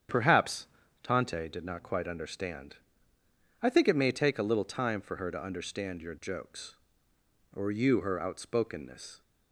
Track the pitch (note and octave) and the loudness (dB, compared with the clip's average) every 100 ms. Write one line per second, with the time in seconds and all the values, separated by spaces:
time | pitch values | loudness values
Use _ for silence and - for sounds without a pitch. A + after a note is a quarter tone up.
0 | - B2 B2+ C3+ - - - _ _ _ | 0 2 6 6 6 -8 -12 _ _ _
1 | - B2 A#2+ E2+ D#2+ F2 E2+ F2 - F#2+ | 0 2 2 -4 -6 -8 -8 -10 -4 -4
2 | E2+ E2+ D#2 - F#2 D2 C#2+ - _ _ | -4 -6 -8 -6 -8 -8 -14 -20 _ _
3 | _ _ _ _ _ _ B3 E4+ C4 D3+ | _ _ _ _ _ _ 2 4 4 4
4 | C3+ - C#3+ - G#2 A2+ F#2+ - B2 G#2 | 2 4 2 2 2 2 0 -2 -2 -2
5 | - F2 F2+ E2 F#2 F2+ E2 - G2 F2 | -6 -6 -4 -6 -6 -8 -8 -6 -6 -8
6 | E2 D#2+ - F2 - - - _ _ _ | -10 -10 -8 -8 -8 -16 -16 _ _ _
7 | _ _ _ _ _ - G2+ G#2 C3 A2+ | _ _ _ _ _ -6 -4 2 4 4
8 | G2 F2+ F2 - - A#2 A2+ E2 C2 C2 | 2 -2 -4 -8 -2 0 0 -4 -10 -14
9 | - - _ _ _ | -18 -20 _ _ _